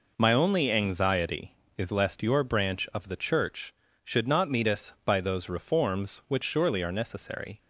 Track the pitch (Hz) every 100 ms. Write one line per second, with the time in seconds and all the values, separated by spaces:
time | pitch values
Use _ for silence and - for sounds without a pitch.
0 | _ - 113 120 180 190 131 107 101 90
1 | 95 95 82 82 - _ _ - 90 101
2 | 98 - 110 143 127 110 98 92 - -
3 | 95 92 - 160 90 - - _ _ _
4 | - 123 117 156 180 123 110 104 - -
5 | - 98 92 95 - 90 - 160 120 95
6 | 98 - _ 131 - 151 175 101 87 95
7 | 117 - - - - 101